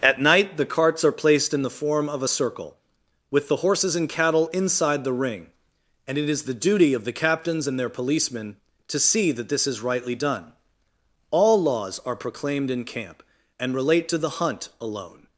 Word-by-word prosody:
"At 135 0 +6
night 175 +6 +5
the 145 - +1
carts 160 +1 +2
are 150 - +6
placed 150 0 +3
in 145 - 0
the 130 - -2
form 150 +3 -2
of 145 -2 -5
a 130 - +1
circle, - - -2 0.6
with 145 0 +1
the - - +2
horses 185 -1 +1
and 160 -3 -1
cattle 160 0 +2
inside 175 -6 +1
the 130 -1 -2
ring, 125 -9 -4 0.6
and 135 +2 -6
it 150 0 -1
is 150 -1 -1
the 130 - -5
duty 170 - +4
of 115 -4 -5
the 120 - -4
captains 160 0 -1
and 130 -2 -3
their 120 - -2
policemen 125 -6 -3 0.3
to 150 - -3
see 180 +1 +5
that 120 -2 -9
this 145 -1 +1
is 125 -6 -4
rightly 125 0 -3
done. 140 +1 -4 0.8
All 220 -1 +5
laws 110 - -2
are 125 - -4
proclaimed 140 +2 -4
in 125 -2 -4
camp, 110 - -11 0.3
and 130 +1 -3
relate 160 +5 +2
to 165 -1 0
the 160 -1 -4
hunt 170 - -3
alone. 105 -3 -10
145 Hz, 195 wpm, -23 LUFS, 125-160 Hz, 0.8 s, At